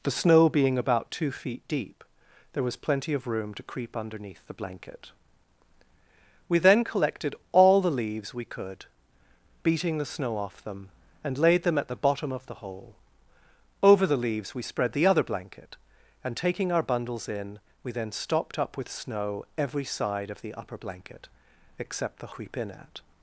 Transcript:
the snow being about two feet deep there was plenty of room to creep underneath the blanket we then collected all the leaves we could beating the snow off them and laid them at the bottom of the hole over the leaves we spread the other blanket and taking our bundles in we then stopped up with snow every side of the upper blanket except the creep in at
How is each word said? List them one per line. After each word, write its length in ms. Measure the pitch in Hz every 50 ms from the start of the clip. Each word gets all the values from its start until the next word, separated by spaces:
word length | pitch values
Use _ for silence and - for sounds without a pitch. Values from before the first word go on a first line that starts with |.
| _
the 80 | 147
snow 380 | - - - 175 165 160 165 156
being 300 | 131 147 135 135 131 127
about 320 | 120 135 123 113 - _
two 200 | - - 165 143
feet 300 | - - - 127 117 - _
deep 360 | - 160 139 101 - - _ - _ _ _ _ _ - - _ _ -
there 100 | 151 127
was 120 | 123 113
plenty 380 | - - - 139 139 - 160 147
of 140 | 135 -
room 260 | 123 113 110 107 104 101
to 80 | -
creep 340 | - - - 135 120 - -
underneath 520 | 117 110 110 110 101 104 98 92 - _
the 80 | - 95
blanket 560 | - 107 92 92 92 - - - - - - - _ _ _ _ _ _ _ _ _ _ _ _ _ - _ _ _ _ _ _ _ _ _ _ _ _ _
we 80 | 170
then 260 | 170 160 185 202 233 233
collected 520 | - - 208 160 - - - - 143 - - _ _
all 300 | - 185 185 185 190 196
the 100 | 185 180
leaves 420 | 147 123 113 107 107 110 98 - -
we 100 | 123 117
could 420 | _ - 127 101 95 95 - - - _ _ _ _ _ _ _ _ - _ _ _ _ _
beating 380 | _ 165 165 156 - 170 160 151
the 60 | 147
snow 320 | - - - 139 120 113
off 260 | 104 101 95 - - _
them 240 | 107 98 98 95 95 - _ - - _ - -
and 140 | 147 131
laid 240 | 135 156 170 175 175
them 160 | - 180 160
at 100 | 147 -
the 80 | - 127
bottom 360 | - - 139 143 - - 139
of 120 | 131 127 -
the 160 | - 113 - 110
hole 320 | 98 92 95 - - 101 _ _ _ _ _ _ _ _ _ _ - _ _ _ _ _ _ -
over 240 | 196 202 175 190
the 100 | 160 147
leaves 380 | 127 117 117 110 107 98 - -
we 80 | 131 117
spread 300 | - - - 131 120 -
the 120 | 139 160
other 180 | 190 190 160 131
blanket 540 | - 110 92 92 98 - - - - - _ _ _ _ _ _ _ _ _ -
and 120 | 131 117
taking 360 | - - 180 180 - 190 180
our 100 | 175 170
bundles 480 | 135 - 127 120 120 120 120 113 - -
in 300 | 107 101 101 101 101 104 _ _ _ _ -
we 80 | 127
then 200 | 107 120 113 110
stopped 460 | - - - - 160 160 - - -
up 200 | - 143 - -
with 120 | - 127 -
snow 560 | - - - - 113 107 104 104 101 101 - _ _
every 300 | - 147 123 147 143 139
side 460 | - - - 127 104 101 101 101 98
of 100 | 104 -
the 140 | - 107 104
upper 240 | 110 101 - 113 104
blanket 480 | - 104 92 92 - - - - - - _ - _ _ _ _ _ - -
except 400 | - 120 - - - 127 120 -
the 160 | - - 110
creep 280 | - - 110 - -
in 140 | 127 113 101
at 300 | 98 107 - - _ - _ _ _ _